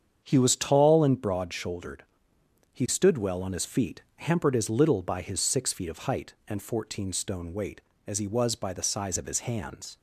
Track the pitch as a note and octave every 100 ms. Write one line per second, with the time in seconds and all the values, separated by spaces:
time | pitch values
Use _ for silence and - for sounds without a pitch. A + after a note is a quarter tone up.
0 | _ _ - C#3 B2 - - C#3+ D3 D#3+
1 | D3 B2+ G#2 F#2 F2 - F#2 F2 D2 C2+
2 | _ _ _ _ _ _ _ - B2+ -
3 | F#3 D3+ G2 F2+ F#2 F2+ - - F#2 -
4 | _ _ - E3+ D3+ B2 A2 A2+ D#3+ G#2+
5 | F#2 F#2 F2+ F#2+ - C#3 - - F3+ -
6 | - G#2 - _ - G#2 - A2+ - -
7 | G2 F2+ - F#2 E2+ G2 F#2 - _ _
8 | - G2+ G2+ A#2 A#2+ A2+ G2 F2 - G#2
9 | G2 F2+ - - - A2+ C#2+ - - -